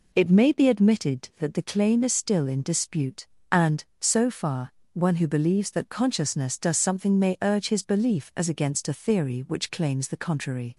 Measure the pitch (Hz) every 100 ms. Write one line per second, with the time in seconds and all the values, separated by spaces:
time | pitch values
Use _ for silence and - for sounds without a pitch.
0 | _ - 175 190 262 - 269 208 202 220
1 | 147 131 - _ 147 - - 202 208 233
2 | 247 - - 190 135 135 135 165 - 160
3 | 135 - - _ _ 185 165 151 - _
4 | - 226 247 - 160 131 127 _ _ 175
5 | 180 170 160 151 156 196 202 170 - -
6 | 254 - 147 147 131 - 175 156 - 185
7 | 202 196 190 185 202 208 - 208 - 202
8 | 247 180 - - 170 151 143 139 - 143
9 | - 208 139 123 139 165 - - 151 135
10 | 131 156 - 147 - 127 120